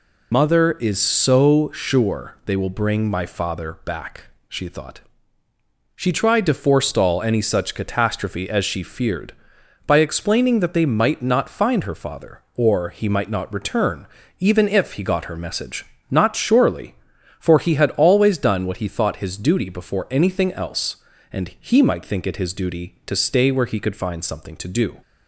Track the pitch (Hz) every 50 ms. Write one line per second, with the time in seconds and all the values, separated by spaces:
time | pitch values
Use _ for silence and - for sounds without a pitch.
0 | _ _ _ _ _ _ 113 127 151 151 165 165 165 165 165 - 120 107 101 -
1 | - - - - - 135 127 131 139 147 147 151 151 147 - - - - - 131
2 | 113 98 82 67 60 - - _ _ - 98 95 95 95 95 107 104 104 104 107
3 | 110 107 101 92 87 85 - - 87 85 82 82 82 80 80 - - - 85 82
4 | - - - - - - _ _ _ _ - - 95 85 - - 67 67 - -
5 | _ _ _ _ _ _ _ _ _ _ _ _ _ _ _ _ _ _ _ -
6 | - 180 165 - - 220 233 226 190 165 131 - - 143 139 135 - - - 117
7 | 95 90 87 90 104 113 113 110 101 - - 101 92 - - - 98 - - -
8 | 117 110 - - - 92 - 90 92 - 107 104 98 - - 95 85 - - -
9 | 127 113 92 73 50 - - _ _ _ _ _ _ _ _ _ _ - 147 151
10 | 156 147 - - - 202 214 240 254 254 240 220 180 165 - 170 165 147 113 107
11 | 113 135 156 - 123 127 123 135 - - - - 202 247 262 202 - 101 80 -
12 | - 78 76 - - - - - _ _ _ - 117 110 104 92 87 85 - -
13 | 113 104 101 98 101 101 110 95 87 - 104 98 - - - 240 202 113 85 -
14 | 98 - - - - _ _ _ 180 196 214 214 208 196 190 208 - - - -
15 | 95 98 90 85 - - 85 85 85 82 - - 73 64 - - - - - _
16 | _ _ 131 151 185 220 - - - - 214 247 233 131 85 71 62 - - _
17 | _ _ _ _ _ _ _ _ - - 160 147 - 170 156 135 156 - - -
18 | 147 175 196 208 208 208 190 - - 117 98 92 92 90 90 - 110 101 - -
19 | 110 104 - - 104 92 90 98 104 135 190 170 104 92 90 - - - - 113
20 | - - 127 139 170 190 185 - 190 185 - - 92 - - - - - - _
21 | _ _ _ _ _ _ - - 92 - - _ - - 233 277 269 139 92 87
22 | - - 104 92 - 95 87 - 95 85 - - 92 90 90 87 87 90 _ _
23 | _ - 101 - - - - 127 127 139 131 131 123 - - 104 - 107 101 -
24 | 95 90 87 82 85 - - 73 - 78 80 - - 92 92 117 113 87 - -
25 | _ _ _ _ _